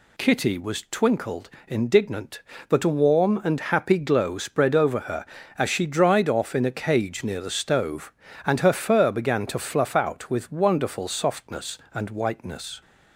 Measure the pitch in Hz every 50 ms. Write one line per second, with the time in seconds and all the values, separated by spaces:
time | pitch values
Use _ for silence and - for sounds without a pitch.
0 | _ _ _ - - - 262 - - 120 95 87 87 107 107 - - _ - -
1 | 220 233 233 - - 113 87 85 - - - - - - 127 110 117 120 123 -
2 | - - 98 107 98 - - - _ - - - - _ 160 147 - 170 151 143
3 | 147 143 151 160 180 202 214 202 - 170 156 143 - - 175 156 - - 190 180
4 | 147 131 147 127 98 87 90 95 - - _ - 143 135 135 160 156 143 123 110
5 | - - 85 76 - - - - - - - - 131 - - - 180 151 139 156
6 | 185 180 190 214 202 151 120 113 110 - - 135 123 127 127 - - 165 156 120
7 | 104 92 90 - - 107 98 90 92 95 - - - - 147 131 95 78 76 78
8 | - - _ _ _ - - - - - 139 131 - 185 - - - - 226 220
9 | 175 120 101 117 117 131 120 107 101 - - - - - - 147 123 - - 160
10 | 120 78 - - - - 127 120 - - 151 160 196 202 190 147 123 104 - -
11 | 92 90 - - - 143 - - _ - 85 71 - - - - - _ - 117
12 | 107 104 110 104 113 113 113 - - 120 - - - - - - _ _ _ _
13 | _ _ _